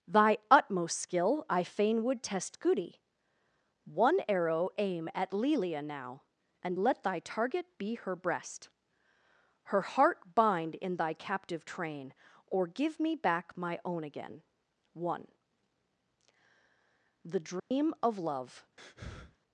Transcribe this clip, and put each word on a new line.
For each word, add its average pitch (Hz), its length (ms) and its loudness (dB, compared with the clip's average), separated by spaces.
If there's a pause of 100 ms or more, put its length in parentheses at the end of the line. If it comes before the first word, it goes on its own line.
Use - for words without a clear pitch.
Thy 214 300 6 (120)
utmost 196 500 4
skill 202 500 2
I 180 140 2
fain 220 400 0
would 254 200 0
test; - 360 -6
goody 269 400 -2 (840)
One 226 420 2
arrow 170 500 2
aim 180 380 -2
at 185 180 -2
Lelia 196 480 0
now, 139 400 -10 (420)
And 180 160 -2
let 226 260 0
thy 185 160 -2
target 262 460 -4 (120)
be 220 180 -4
her 185 200 -6
breast! - 540 -4 (920)
Her 196 180 2
heart 269 540 2
bind 170 400 2
in 185 200 -4
thy 165 180 -2
captive 180 500 -6
train, 147 500 -8 (340)
Or - 180 2
give 294 340 -4
me 320 160 0
back 175 400 -2
my 175 300 -6
own 170 180 -4
again 143 380 -12 (520)
one 170 340 -6 (2000)
THE 170 160 -4
DREAM 254 640 -4
OF 226 160 0
LOVE. 143 480 -6 (880)